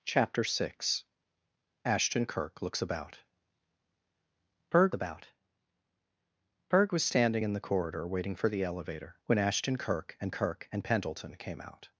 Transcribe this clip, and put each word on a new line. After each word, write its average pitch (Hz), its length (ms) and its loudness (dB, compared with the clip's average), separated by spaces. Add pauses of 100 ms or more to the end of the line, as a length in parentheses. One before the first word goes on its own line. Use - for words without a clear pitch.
CHAPTER 120 400 2
six - 600 -2 (800)
ASHTON 117 400 2
KIRK - 380 -6
LOOKS - 180 -4
ABOUT 82 380 -6 (1500)
Berg 185 240 6
ABOUT 87 360 -8 (1400)
Berg 196 220 6
was 165 120 0
standing 113 400 2
in 104 120 0
the 101 80 -2
corridor 85 440 -2
waiting 92 300 -2
for 110 140 0
the 101 140 0
elevator 87 520 -6 (120)
when 117 100 6
Ashton 101 400 2
Kirk - 420 -4
and 98 140 -4
Kirk - 400 -4
and 104 140 -4
Pendleton 80 540 -2
came 82 220 -10
out. - 300 -16 (100)